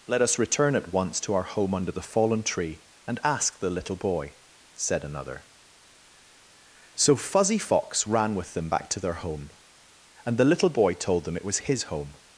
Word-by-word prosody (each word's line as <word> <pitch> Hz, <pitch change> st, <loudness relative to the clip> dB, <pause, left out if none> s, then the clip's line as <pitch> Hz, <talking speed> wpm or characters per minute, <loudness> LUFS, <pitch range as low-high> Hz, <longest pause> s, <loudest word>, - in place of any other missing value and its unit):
"Let 125 Hz, 0 st, +1 dB
us 120 Hz, 0 st, +4 dB
return 145 Hz, +5 st, +3 dB
at 85 Hz, -, -2 dB
once 95 Hz, -2 st, 0 dB
to 105 Hz, -, -2 dB
our 90 Hz, -, +1 dB
home 95 Hz, 0 st, -2 dB
under 90 Hz, -1 st, -3 dB
the 90 Hz, -, -8 dB
fallen 110 Hz, +3 st, +1 dB
tree 80 Hz, -7 st, -3 dB, 0.2 s
and -, -, -5 dB
ask -, -, +1 dB
the -, -, -2 dB
little -, -, -5 dB
boy!" -, -, -3 dB, 0.4 s
said -, -, -1 dB
another. 75 Hz, -2 st, -10 dB, 1.5 s
So 145 Hz, 0 st, +7 dB
Fuzzy 195 Hz, -, +3 dB
Fox 300 Hz, -, +1 dB
ran 110 Hz, -1 st, +1 dB
with 90 Hz, -2 st, -7 dB
them 80 Hz, -2 st, -5 dB
back -, -, -2 dB
to -, -, -1 dB
their 85 Hz, +1 st, -4 dB
home 75 Hz, -3 st, -8 dB, 0.7 s
and 120 Hz, -1 st, -1 dB
the 125 Hz, -, +6 dB
little 175 Hz, +6 st, +5 dB
boy 140 Hz, -, +3 dB
told 90 Hz, -1 st, -1 dB
them 80 Hz, -, -5 dB
it -, -, -7 dB
was 100 Hz, +7 st, -1 dB
his 135 Hz, -4 st, +1 dB
home. 75 Hz, -1 st, -8 dB
100 Hz, 190 wpm, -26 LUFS, 85-125 Hz, 1.5 s, So